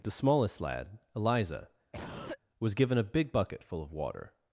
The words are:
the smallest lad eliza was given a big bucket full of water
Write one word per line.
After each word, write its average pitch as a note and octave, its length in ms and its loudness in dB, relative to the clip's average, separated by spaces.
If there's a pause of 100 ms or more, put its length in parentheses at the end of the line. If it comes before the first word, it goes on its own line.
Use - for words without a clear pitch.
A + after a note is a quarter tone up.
the A2 60 -2
smallest C3+ 500 2
lad C#2+ 380 -6 (180)
eliza A2 540 0 (920)
was G#2+ 140 2
given B2+ 220 4
a A2+ 60 4
big D3 300 0
bucket - 320 0
full E2 180 -6
of D2 100 -10
water C2 420 -6 (180)